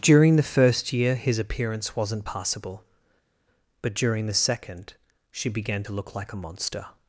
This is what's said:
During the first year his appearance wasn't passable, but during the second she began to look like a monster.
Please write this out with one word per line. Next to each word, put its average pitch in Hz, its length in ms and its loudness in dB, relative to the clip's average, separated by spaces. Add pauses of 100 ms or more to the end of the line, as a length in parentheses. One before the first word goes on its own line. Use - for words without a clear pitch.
During 156 340 8
the 151 60 6
first 127 520 2
year 123 200 0
his 120 240 -2
appearance 110 580 -6
wasn't 107 300 -4
passable, 95 640 -8 (960)
but 113 120 -2
during 110 320 0
the 107 80 -4
second - 600 -4 (380)
she - 160 -6
began 104 360 -4
to 104 100 -8
look 101 220 -6
like 98 180 -8
a 107 40 -8
monster. 90 500 -8 (220)